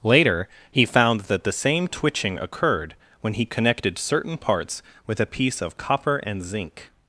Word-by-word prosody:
Later 110 - +6 0.2
he 125 - +6
found 115 -2 +4
that 100 -2 -2
the - - 0
same 160 +7 +1
twitching 145 - -1
occurred - - -1 0.3
when 110 -1 -2
he 115 +1 -1
connected 120 0 +1
certain - - -1
parts - - -2 0.2
with 110 +1 -5
a 110 - +3
piece 130 +1 -1
of - - -6
copper 140 +1 0
and 100 -6 -6
zinc. 90 -2 -9
115 Hz, 170 wpm, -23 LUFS, 105-135 Hz, 0.3 s, Later